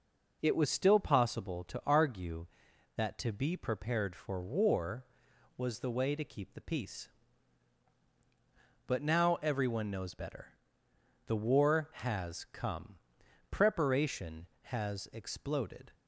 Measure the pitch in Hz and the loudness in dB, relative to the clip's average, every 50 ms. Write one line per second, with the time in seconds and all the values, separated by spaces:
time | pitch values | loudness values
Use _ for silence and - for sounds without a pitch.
0 | _ _ _ _ _ _ _ _ - 156 - 160 151 - - - - 190 208 208 | _ _ _ _ _ _ _ _ 0 2 4 4 2 2 0 4 6 8 8 8
1 | - - 147 131 120 113 - 117 98 101 90 87 90 - - 123 - 143 147 151 | 6 4 4 4 4 2 0 -6 -6 -6 -6 -6 -6 -8 -8 -6 2 4 4 4
2 | 160 143 113 95 90 85 82 82 85 - _ _ _ _ _ _ _ _ _ - | 4 2 0 -6 -6 -4 -4 -6 -8 -12 _ _ _ _ _ _ _ _ _ -2
3 | 110 101 - - - 120 104 104 131 156 180 - - - 110 - - 117 123 110 | -2 -2 -4 -4 -4 -4 -2 -2 -2 -2 -2 -4 -4 -4 -4 -4 -2 -2 0 0
4 | 104 95 87 - - - 98 92 90 95 120 175 220 208 127 92 85 87 107 127 | 0 -2 -4 -8 -8 -6 -4 -4 -4 -4 0 2 2 4 2 2 0 -4 -6 -8
5 | - _ _ _ _ _ _ _ _ _ _ - 127 127 110 - - 127 117 123 | -10 _ _ _ _ _ _ _ _ _ _ -4 -4 -4 -4 -4 -6 -4 -2 0
6 | 131 135 147 147 147 - - - 95 - _ - _ - 165 147 98 - - - | 0 0 -2 -4 -6 -8 -8 -10 -10 -10 _ -16 _ -4 -4 -4 -4 -6 -10 -14
7 | - - _ _ _ _ _ _ _ _ _ _ _ _ _ _ _ _ _ _ | -14 -16 _ _ _ _ _ _ _ _ _ _ _ _ _ _ _ _ _ _
8 | _ _ _ _ _ _ _ _ _ _ _ _ - _ _ _ _ - 127 127 | _ _ _ _ _ _ _ _ _ _ _ _ -20 _ _ _ _ -2 -2 0
9 | 143 151 160 170 170 175 170 - - 156 139 135 131 123 117 113 107 104 98 95 | 0 0 2 4 4 4 2 2 0 0 2 2 2 2 2 0 -2 -2 -2 -2
10 | 92 92 - - 87 87 - - - - _ _ _ _ _ _ _ _ _ _ | -4 -4 -6 -8 -10 -10 -10 -12 -16 -16 _ _ _ _ _ _ _ _ _ _
11 | _ _ _ _ _ - 113 107 107 117 131 139 143 147 156 160 147 - - - | _ _ _ _ _ -2 -2 0 2 4 4 6 6 6 4 2 0 -4 -10 -6
12 | - 127 110 95 90 87 85 - - _ - - - 110 87 82 - - 101 - | -2 -2 -2 -2 -4 -4 -8 -10 -12 _ -8 -4 -4 -2 -2 -4 -8 -12 -18 -20
13 | _ _ _ _ - - - _ _ _ - - 196 214 - - 156 135 127 139 | _ _ _ _ -20 -20 -20 _ _ _ 0 2 2 2 4 2 2 2 2 2
14 | 151 135 - - 95 82 80 82 87 - _ _ _ - - 117 107 104 101 98 | 0 0 -2 -6 -8 -8 -8 -10 -12 -16 _ _ _ -6 -4 -2 -2 -2 -4 -6
15 | - - - 117 - - - - _ 139 151 143 110 87 - - - - - _ | -8 -10 -12 -12 -10 -10 -12 -8 _ -2 -2 -2 -2 -4 -8 -14 -16 -20 -20 _
16 | _ | _